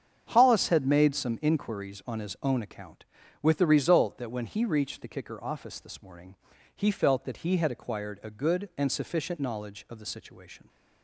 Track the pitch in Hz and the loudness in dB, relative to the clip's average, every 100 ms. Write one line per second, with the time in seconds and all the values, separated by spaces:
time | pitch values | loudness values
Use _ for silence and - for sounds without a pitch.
0 | _ _ - 226 254 226 - 165 135 147 | _ _ 0 6 6 6 4 2 4 4
1 | 151 139 123 117 151 160 - 101 98 98 | 4 2 -4 -2 0 0 -2 -8 -8 -10
2 | - 113 104 - 139 127 104 - 92 - | -8 -6 -8 -4 -2 -2 -4 -12 -16 -18
3 | - _ - _ 151 156 165 151 131 170 | -20 _ -20 _ 0 2 6 6 8 6
4 | 110 - 117 123 110 208 233 151 139 - | 4 -2 -6 -6 -4 -4 0 0 -2 -8
5 | - - - 110 120 151 110 - 101 - | -10 -10 -10 -10 -8 -8 -10 -16 -16 -18
6 | 95 87 92 98 _ _ _ - 208 - | -16 -16 -18 -20 _ _ _ -2 -2 2
7 | 147 131 - - 165 185 160 123 - 107 | 2 2 -2 -6 -2 0 0 -4 -6 -6
8 | 104 101 110 107 147 180 196 - 139 - | -6 -10 -12 -4 -2 -2 -6 -4 -2 -2
9 | - 165 - - 135 107 104 101 - 113 | -4 -4 -4 -4 -4 -4 -8 -14 -16 -14
10 | 104 - - 101 92 - - _ _ _ | -12 -12 -14 -20 -20 -20 -20 _ _ _